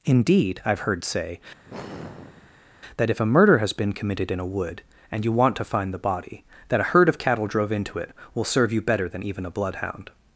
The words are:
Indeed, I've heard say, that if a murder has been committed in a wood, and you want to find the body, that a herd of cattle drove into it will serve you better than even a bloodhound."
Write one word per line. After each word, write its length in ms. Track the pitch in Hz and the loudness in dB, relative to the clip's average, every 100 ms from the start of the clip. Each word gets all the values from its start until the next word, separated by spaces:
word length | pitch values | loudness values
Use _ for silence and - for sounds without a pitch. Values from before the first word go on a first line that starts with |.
Indeed, 560 | - 127 117 196 101 - | 4 4 6 4 2 -2
I've 160 | - 104 | -2 -2
heard 240 | - 92 | -2 -2
say, 340 | - 95 85 87 - - - - - - - - - - - _ _ _ - - | -4 -6 -6 -10 -16 -20 -16 -14 -12 -14 -14 -16 -20 -20 -20 _ _ _ -14 -2
that 140 | 113 | 0
if 80 | 113 | 0
a 60 | |
murder 340 | 110 139 208 139 | 2 6 6 6
has 120 | 104 | 2
been 220 | - 104 | 0 -2
committed 380 | 95 104 98 92 | -2 -4 -4 -4
in 80 | 92 | -4
a 60 | |
wood, 360 | 90 98 85 90 _ _ _ | -4 -4 -6 -8 _ _ _
and 120 | 113 | -4
you 80 | 110 | 0
want 240 | 113 127 104 | 2 2 2
to 60 | |
find 300 | 110 107 95 | -4 -4 -4
the 60 | 92 | -4
body, 440 | 101 90 - - _ - - | -2 -4 -8 -18 _ -20 -2
that 120 | 117 | -2
a 80 | 98 | 4
herd 180 | 175 180 | 4 4
of 120 | - | 2
cattle 260 | - 113 | 0 0
drove 260 | 107 110 104 | 0 0 0
into 280 | 107 98 90 | -2 -4 -6
it 140 | 82 - - | -10 -14 -10
will 120 | 120 | -6
serve 280 | 107 135 117 | 0 2 2
you 80 | 110 | 2
better 260 | - 107 87 | 0 -2 -2
than 160 | 92 | -6
even 240 | 98 98 | -8 -6
a 60 | 90 | -6
bloodhound." 600 | 95 95 92 90 95 92 _ _ | -4 -4 -4 -8 -8 -16 _ _